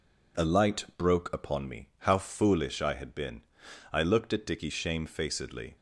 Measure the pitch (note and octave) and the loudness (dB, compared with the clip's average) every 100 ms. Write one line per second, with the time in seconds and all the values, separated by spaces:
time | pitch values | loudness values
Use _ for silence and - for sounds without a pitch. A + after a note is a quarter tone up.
0 | _ _ _ - E2 F#2 G#2 - - - | _ _ _ -2 2 4 4 0 -10 -2
1 | F2 F2+ - - - C#2+ C2+ A1+ - _ | 4 4 2 -8 -4 -4 -4 -10 -14 _
2 | - F#2+ - - G#2+ F2+ C#2 - D2+ C2+ | 2 2 0 2 4 4 2 -2 -2 -2
3 | C2 D2 C#2 A#1 _ _ - - - D2+ | -8 -8 -8 -8 _ _ -20 -20 -4 0
4 | E2 A2+ - G#2+ - E2+ D#2 - F2 E2 | 4 4 2 -4 -2 -4 -4 -4 -2 -2
5 | D#2+ - D#2 - C2+ A#1+ B1 - | -4 -6 -4 -4 -8 -10 -12 -14